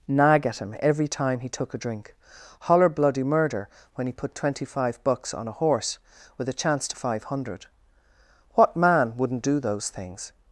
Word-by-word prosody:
Nag 145 Hz, +1 st, +6 dB
at 115 Hz, -4 st, -2 dB
him 100 Hz, +3 st, -9 dB
every 150 Hz, +1 st, +2 dB
time 130 Hz, -3 st, -1 dB
he 130 Hz, +1 st, -9 dB
took 130 Hz, +1 st, -6 dB
a -, -, -5 dB
drink. 110 Hz, -4 st, -9 dB, 0.5 s
Holler 175 Hz, +1 st, +6 dB
bloody 145 Hz, -3 st, +1 dB
murder 140 Hz, -8 st, 0 dB, 0.3 s
when 125 Hz, -2 st, -4 dB
he 125 Hz, -, -5 dB
put 140 Hz, +2 st, -9 dB
twenty 140 Hz, -2 st, -3 dB
five 120 Hz, -2 st, -4 dB
bucks 130 Hz, -2 st, -1 dB
on 115 Hz, -, -8 dB
a 110 Hz, -, -8 dB
horse, 155 Hz, +4 st, 0 dB, 0.4 s
with 130 Hz, -, -6 dB
a -, -, -3 dB
chance 145 Hz, 0 st, 0 dB
to -, -, -6 dB
five 115 Hz, -4 st, -4 dB
hundred. 135 Hz, -6 st, -7 dB, 0.9 s
What -, -, +6 dB
man 170 Hz, -10 st, +4 dB
wouldn't 130 Hz, -2 st, -2 dB
do 145 Hz, +1 st, +1 dB
those 105 Hz, -3 st, -3 dB
things? 95 Hz, -1 st, -12 dB
130 Hz, 190 wpm, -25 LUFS, 120-145 Hz, 0.9 s, Nag